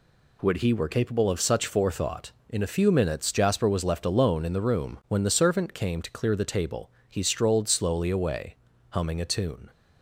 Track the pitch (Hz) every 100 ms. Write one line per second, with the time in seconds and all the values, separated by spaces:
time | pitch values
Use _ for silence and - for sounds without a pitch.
0 | _ _ _ _ 98 85 117 113 80 123
1 | 120 117 107 90 - 113 - 104 98 -
2 | 69 - - _ - 107 101 - 202 160
3 | 90 76 - - 101 101 107 98 90 82
4 | 90 101 131 80 82 92 113 107 65 58
5 | _ 101 101 - 170 185 180 - 95 82
6 | - - 113 104 101 104 80 57 - _
7 | _ - 95 - 113 110 104 - 90 82
8 | 85 95 87 64 - - _ _ _ 92
9 | 82 82 85 - 90 62 - _ _ _